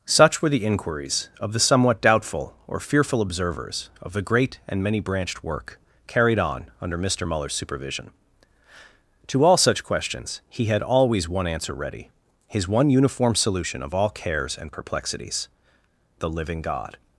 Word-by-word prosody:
Such 155 -1 +7
were 160 - +3
the 140 -7 0
inquiries 80 -9 -2
of 110 -2 -6
the 115 - -1
somewhat 125 -1 +6
doubtful 110 0 +3
or - - -6
fearful 145 -4 +2
observers 90 -3 -4
of - - -12
the 105 - -2
great 120 +6 +1
and 95 -1 -3
many 105 +2 0
branched 95 -2 -4
work - - -8 0.3
carried 115 -2 +3
on 95 - -2 0.2
under 85 -1 -5
Mister 90 0 -2
Muller's 80 -4 -4
supervision. 70 0 -6 1.2
To 135 +3 +3
all 180 +1 +8
such - - +5
questions - - -4
he 120 - -3
had 105 -1 +1
always 120 -8 +3
one 90 +1 -2
answer 80 -2 -4
ready - - -9 0.4
his 100 -3 -3
one 115 +8 +4
uniform 130 -3 +4
solution 90 - +1
of 70 +6 -9
all 100 +3 +2
cares 75 -9 -4
and - - -13
perplexities: - - -5 0.7
the 85 - -4
Living 80 0 -6
God. - - -6
105 Hz, 160 wpm, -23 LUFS, 85-120 Hz, 1.2 s, all